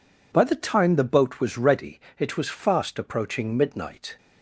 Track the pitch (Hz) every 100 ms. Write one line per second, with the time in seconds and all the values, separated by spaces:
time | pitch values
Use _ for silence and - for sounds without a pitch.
0 | _ _ _ 160 254 311 - 220 175 160
1 | 123 147 131 - 123 123 131 139 76 -
2 | - _ 139 - 139 - 214 175 - -
3 | - 120 107 - 110 117 147 - 78 -
4 | - - _ _